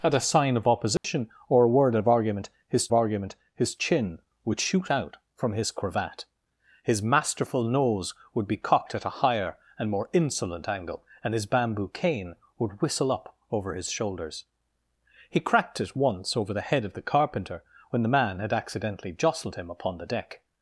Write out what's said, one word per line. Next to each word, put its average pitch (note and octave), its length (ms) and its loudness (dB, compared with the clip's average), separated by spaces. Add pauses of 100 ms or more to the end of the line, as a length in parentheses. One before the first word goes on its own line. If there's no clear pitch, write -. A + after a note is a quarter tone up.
At D3+ 120 2
a C3 40 4
sign C#3 380 4
of A2 100 2
opposition A#2 600 0 (180)
or B2 180 8
a A#2 60 6
word C3 220 6
of G#2+ 140 2
argument A2 420 2 (180)
his - 260 0
argument G#2+ 420 2 (180)
his - 200 -2
chin G#2 460 -2 (260)
would - 140 0
shoot - 300 0
out B2 280 -2 (180)
from A#2 160 -2
his G#2+ 180 -2
cravat, - 540 -4 (580)
his A2 200 0
masterful B2+ 640 0
nose A#2 500 0 (200)
would G#2+ 140 -2
be A2 80 0
cocked - 400 2
at - 80 -4
a - 160 -6
higher G#2+ 380 0 (200)
and A2 120 -2
more G2+ 240 -2
insolent A#2+ 540 -2
angle, F2+ 360 -6 (200)
and A2 100 -2
his G#2+ 120 -2
bamboo A2+ 440 0
cane G#2 460 -4 (220)
would G#2 240 -4
whistle C#3 300 0
up - 240 -6 (160)
over G2 220 -4
his F2+ 180 -8
shoulders. F2+ 540 -6 (840)
He - 120 0
cracked - 400 0
it - 140 -4
once B2 420 0
over G#2 160 -2
the G2 80 -2
head C3 240 0
of F#2 80 -8
the G2 80 -10
carpenter A2 600 -2 (260)
when A#2+ 120 0
the A2 60 2
man A2+ 320 0
had G#2+ 140 -2
accidentally G#2 580 -6
jostled D#3 440 -2
him F2 140 -10
upon F2+ 280 -6
the E2+ 80 -10
deck. - 340 -8 (220)